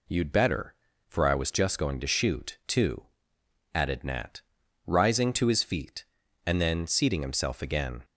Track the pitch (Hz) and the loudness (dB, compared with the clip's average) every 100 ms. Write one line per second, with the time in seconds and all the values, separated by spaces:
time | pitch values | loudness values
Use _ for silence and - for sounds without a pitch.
0 | _ 90 78 98 117 64 - _ _ _ | _ -2 2 2 2 0 -6 _ _ _
1 | _ - 71 69 65 - 95 - 73 67 | _ 2 2 2 0 0 0 0 -4 -2
2 | 69 - 113 65 - - - - 92 - | -2 0 0 -2 -8 -16 -4 0 0 -2
3 | - _ _ _ _ _ _ 82 69 65 | -12 _ _ _ _ _ _ -2 -2 -2
4 | 69 64 - - _ _ _ _ - 87 | -4 -6 -8 -16 _ _ _ _ 0 2
5 | 104 120 123 120 117 110 - 87 - - | 4 2 0 2 2 2 -2 -6 -6 -14
6 | - _ _ _ - 87 82 82 82 - | -18 _ _ _ -2 2 2 0 -2 0
7 | 139 87 69 - 69 65 71 73 67 62 | 2 0 -2 -4 -4 -4 -2 -2 -2 -8
8 | - | -14